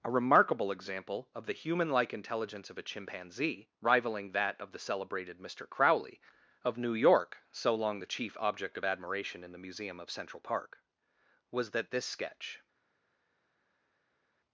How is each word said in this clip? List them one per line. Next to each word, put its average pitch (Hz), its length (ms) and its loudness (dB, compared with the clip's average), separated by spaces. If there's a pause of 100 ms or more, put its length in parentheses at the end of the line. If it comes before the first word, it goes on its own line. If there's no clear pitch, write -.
A 117 80 -2
remarkable 127 600 6
example 95 640 -6
of 110 100 -8
the 107 80 -2
human 165 380 0
like 123 200 4
intelligence 104 600 -6
of 90 80 -10
a 87 40 -12
chimpanzee, 98 840 -6 (140)
rivaling 113 500 2
that 101 280 0
of 98 120 -12
the 95 80 -12
celebrated 95 600 -4
"Mister - 280 -12
Crowley," 135 520 2 (440)
of 120 120 0
New 120 200 -2
York, 113 560 6
so 117 240 2
long 107 260 0
the 92 60 -8
chief - 340 -6
object 98 380 -2
of 95 80 -2
admiration 95 600 -4
in 87 100 -14
the 90 100 -12
museum 92 360 -8
of 85 120 -12
Central 87 280 -8
Park, - 440 -6 (680)
was 117 220 -2
that 113 180 -2
this 123 160 -2
sketch. - 560 -8 (1900)